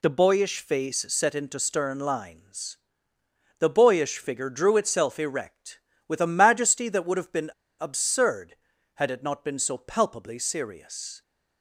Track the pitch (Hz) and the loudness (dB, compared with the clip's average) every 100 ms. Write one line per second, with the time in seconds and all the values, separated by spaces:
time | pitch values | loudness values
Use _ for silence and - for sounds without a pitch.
0 | 160 135 185 196 196 - - 139 135 123 | 0 4 4 4 0 -4 -4 -4 -2 -6
1 | - - 151 147 143 135 - 160 139 135 | -6 -2 -2 -2 -8 -6 -4 -2 -4 -4
2 | 143 127 92 82 95 - - - _ _ | -4 -4 -6 -20 _ -12 -12 -14 _ _
3 | _ _ _ _ _ _ 160 208 240 180 | _ _ _ _ _ _ 2 8 8 6
4 | 139 - - 120 131 123 190 214 202 185 | 0 -4 -6 -6 -6 2 4 4 0 0
5 | 143 - 151 131 101 _ - - _ _ | 0 -2 -4 -6 -10 _ -20 -20 _ _
6 | - 160 170 170 214 240 240 - 233 196 | -8 -2 0 6 6 6 0 0 -2 -2
7 | 175 185 175 175 156 - _ _ 156 135 | 0 -4 -2 -6 -6 -14 _ _ -8 -4
8 | - - 240 107 87 - _ _ _ - | -2 2 0 0 -10 -20 _ _ _ -4
9 | 143 127 143 143 151 139 - 127 - - | -4 -2 -6 -6 -6 -4 -4 -6 -6 0
10 | 214 117 101 120 - 165 117 85 - - | 0 0 -14 -8 -6 -4 -6 -10 -16 -14
11 | - - _ _ _ _ | -14 -16 _ _ _ _